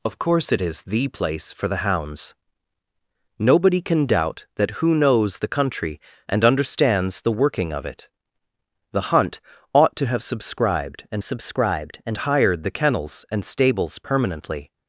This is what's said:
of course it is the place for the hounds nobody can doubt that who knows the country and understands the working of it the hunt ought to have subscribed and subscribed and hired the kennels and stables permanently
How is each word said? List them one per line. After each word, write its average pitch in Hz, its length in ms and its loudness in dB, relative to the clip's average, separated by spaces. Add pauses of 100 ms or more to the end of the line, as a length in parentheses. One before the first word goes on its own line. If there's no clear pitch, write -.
of - 140 -4
course 170 340 0
it 104 100 2
is 82 220 -4
the 117 260 -2
place 80 420 -4
for - 160 -6
the 92 100 -2
hounds 85 560 -4 (1040)
nobody 175 440 4
can 160 240 0
doubt 90 400 0 (100)
that 101 160 0 (100)
who 165 140 2
knows 127 440 2
the 107 80 -2
country 123 520 -4 (300)
and 104 140 2
understands 120 800 2
the 117 100 0
working 107 420 -2
of 71 120 -6
it - 240 -12 (840)
the 98 220 -4
hunt 120 260 2 (340)
ought 147 220 6
to 143 100 -2
have 120 180 -2
subscribed 90 880 -2
and 104 120 -4
subscribed 95 840 -4
and 110 120 -6
hired 110 460 2
the - 80 -2
kennels 113 600 -2
and 104 140 -2
stables 110 540 0
permanently 82 720 -4 (180)